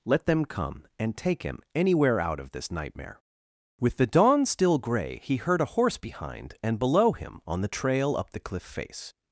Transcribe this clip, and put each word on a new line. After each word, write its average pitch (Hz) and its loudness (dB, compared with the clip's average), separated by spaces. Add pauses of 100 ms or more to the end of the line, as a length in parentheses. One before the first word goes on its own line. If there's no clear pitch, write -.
Let 131 0
them 160 2
come 71 -8 (100)
and 110 -2
take - -4
him, 65 -6 (160)
anywhere 147 4
out 82 -2
of 67 -12
this - -10
nightmare. 76 -8 (600)
With 120 0
the 131 4
dawn 254 6
still 175 2
gray 101 -4
he 135 0
heard 170 0
a 143 -2
horse 240 2
behind - -12 (100)
and 110 0
below 165 4
him - -10
on 90 0
the 104 -2
trail 135 0
up - -4
the - -10
cliff 92 -6
face. - -12 (180)